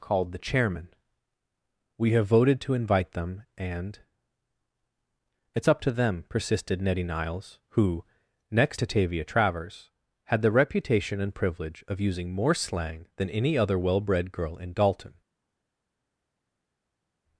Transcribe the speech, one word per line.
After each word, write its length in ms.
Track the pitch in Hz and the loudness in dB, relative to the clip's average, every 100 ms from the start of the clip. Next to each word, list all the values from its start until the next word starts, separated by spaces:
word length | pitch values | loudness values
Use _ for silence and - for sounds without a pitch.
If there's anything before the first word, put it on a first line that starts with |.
called 320 | - 98 87 | 0 -2 0
the 120 | 92 | -6
chairman. 440 | - 131 117 82 87 _ _ _ _ _ _ _ _ _ _ - | -2 0 0 -2 -10 _ _ _ _ _ _ _ _ _ _ -2
"We 140 | 113 | 2
have 200 | 113 101 | 2 6
voted 260 | 113 123 131 | 6 6 2
to 120 | - | 0
invite 380 | 127 110 95 92 | -2 2 2 2
them 320 | - 87 95 - - | -6 -6 -8 -16 -10
and" 420 | 92 87 95 104 _ _ _ _ _ _ _ _ _ _ _ _ _ _ _ | -6 -6 -8 -12 _ _ _ _ _ _ _ _ _ _ _ _ _ _ _
"It's 120 | 117 - | 0 2
up 120 | 151 | 2
to 100 | 139 | 2
them," 340 | 117 120 87 - | 2 0 0 -4
persisted 500 | 113 - 110 - 92 | -6 -2 -2 0 0
Nettie 240 | 95 90 | 0 0
Niles, 560 | 87 80 80 87 - - _ - | -2 -4 -4 -6 -10 -20 _ 2
who, 300 | 98 82 - _ _ _ _ | 2 0 -8 _ _ _ _
next 300 | 110 143 - | 0 0 -2
to 100 | 117 | -2
Tavia 380 | 113 90 85 | 0 0 -2
Travers, 640 | 76 120 104 85 80 - - _ _ _ | 0 2 2 0 -10 -16 -20 _ _ _
had 180 | - 117 | -4 2
the 80 | 110 | 4
reputation 680 | 113 147 - - 107 - 101 | 4 2 -2 0 0 0 -4
and 140 | 101 | -4
privilege 500 | - 98 82 82 85 - | -2 -2 -2 -10 -10 -10
of 140 | 98 | -2
using 300 | 101 87 90 | -2 -2 -4
more 220 | 92 123 | -2 0
slang 540 | 170 - 90 80 80 82 - | -2 -2 -4 -4 -8 -16 -6
than 120 | 95 | -4
any 260 | 107 131 143 | -2 0 0
other 220 | 101 95 | 2 2
well 220 | 90 95 | 2 0
bred 300 | 101 90 90 | 2 0 0
girl 260 | - 80 80 | -6 -6 -6
in 160 | 90 | -8
Dalton. 420 | 87 101 90 - _ _ _ _ _ _ _ _ _ _ _ _ _ _ _ _ _ _ _ _ _ _ | 0 0 0 -12 _ _ _ _ _ _ _ _ _ _ _ _ _ _ _ _ _ _ _ _ _ _